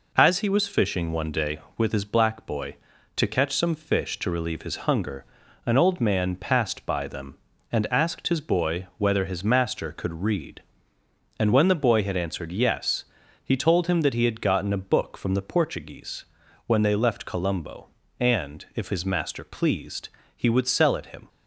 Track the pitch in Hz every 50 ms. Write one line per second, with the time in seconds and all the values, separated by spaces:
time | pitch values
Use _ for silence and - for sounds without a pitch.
0 | _ _ _ - 139 170 180 - - 196 190 208 - - - - 98 - - 92
1 | 85 82 80 80 78 80 78 78 76 76 76 78 - - _ - 113 104 117 104
2 | 98 - - 113 113 110 107 - _ - 76 71 69 69 69 _ _ _ _ _
3 | _ _ _ - 117 - - 139 139 139 - - - 170 160 - - - 113 85
4 | 73 - - - - 95 85 85 82 82 80 76 - 82 - - - - 143 117
5 | 87 - 69 67 - _ _ _ _ - - _ _ 123 117 127 165 185 175 -
6 | 120 107 98 92 92 92 90 90 - - 131 127 110 - - - _ - 78 71
7 | 71 69 71 69 67 69 69 _ _ _ _ _ _ _ - 113 104 - 123 131
8 | 156 160 - - - - 175 156 - - 101 90 82 80 82 90 92 - _ _
9 | 101 101 101 98 92 87 92 85 95 107 123 131 127 113 - - 85 78 76 -
10 | - 87 82 80 92 107 107 87 71 - - - _ _ _ _ _ _ _ _
11 | _ _ _ _ _ _ _ - 110 104 107 131 165 190 185 151 135 123 113 110
12 | 98 101 92 90 87 78 - - 87 80 90 104 123 117 76 - - - - -
13 | - _ _ _ _ _ _ _ _ - 135 131 - 165 170 175 170 - 180 170
14 | 151 139 117 117 117 120 110 107 - 101 95 92 92 101 101 98 95 _ 156 131
15 | - - - - - 95 95 98 - - - 175 160 165 - 87 78 - 71 -
16 | - - - - - _ _ _ _ _ - _ _ - 113 107 107 104 104 104
17 | 117 120 - - - - - 90 90 98 98 90 76 69 - - - _ _ _
18 | _ _ _ _ 123 123 120 92 76 71 73 - - - _ - 104 - 104 85
19 | 87 95 95 80 78 - - - 73 _ - - 170 160 107 76 67 67 - -
20 | - - _ _ _ _ _ _ - 120 113 127 123 - - - 160 143 98 78
21 | 73 - - - - - _ _ _